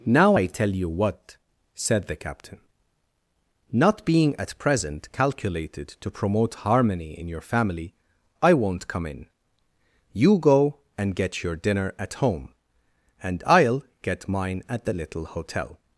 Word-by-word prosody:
"Now 190 Hz, -, +7 dB
I 95 Hz, -, +4 dB
tell 105 Hz, +3 st, -1 dB
you 95 Hz, -3 st, -3 dB
what," 100 Hz, +4 st, -3 dB, 0.4 s
said -, -, 0 dB
the -, -, -6 dB
captain. -, -, -13 dB, 1.1 s
"Not 210 Hz, -, +3 dB
being 160 Hz, -3 st, +4 dB
at -, -, -8 dB
present 95 Hz, -, -1 dB
calculated 110 Hz, -, -3 dB
to -, -, -7 dB
promote 110 Hz, +3 st, -1 dB
harmony 100 Hz, -, 0 dB
in 85 Hz, -, -10 dB
your 80 Hz, -2 st, -9 dB
family, 85 Hz, -2 st, -2 dB, 0.5 s
I 170 Hz, +2 st, +8 dB
won't 95 Hz, -, 0 dB
come 90 Hz, -3 st, -5 dB
in. 75 Hz, -4 st, -12 dB, 0.9 s
You 180 Hz, -, +6 dB
go 145 Hz, -2 st, +5 dB, 0.2 s
and 100 Hz, -2 st, -3 dB
get 90 Hz, -1 st, -3 dB
your 85 Hz, -2 st, -4 dB
dinner 95 Hz, +2 st, -1 dB
at -, -, -8 dB
home, -, -, -2 dB, 0.7 s
and 90 Hz, -2 st, -6 dB
I'll 130 Hz, +5 st, +6 dB, 0.2 s
get 90 Hz, +1 st, -5 dB
mine 95 Hz, -1 st, -3 dB
at 120 Hz, -1 st, -6 dB
the -, -, -1 dB
little 80 Hz, -1 st, -8 dB
hotel. -, -, -8 dB
100 Hz, 145 wpm, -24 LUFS, 90-130 Hz, 1.1 s, I